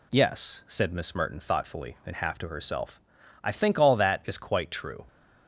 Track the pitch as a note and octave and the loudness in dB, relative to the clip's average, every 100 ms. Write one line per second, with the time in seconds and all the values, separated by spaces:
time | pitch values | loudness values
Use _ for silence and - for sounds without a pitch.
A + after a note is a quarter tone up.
0 | _ B2 B2 - - - - - F#2+ F2 | _ 4 4 2 -6 -8 -4 0 0 -2
1 | E2 F2 D#2+ C#2+ - E2 - E2+ B1 - | -4 -2 -2 -4 -2 -2 -2 -10 -10 -12
2 | - F2 E2 - E2 D#2 - C#2+ - - | -12 -6 -6 -6 -8 -6 -4 -4 -6 -12
3 | _ _ - - G#2 - G#3+ G3 D3 A#2 | _ _ -20 -6 -6 0 0 6 6 8
4 | F#2+ F#2 - - - F#2+ D#2+ - D2+ - | 4 2 -4 -8 -2 -2 -2 -8 -8 -12
5 | - _ _ _ | -16 _ _ _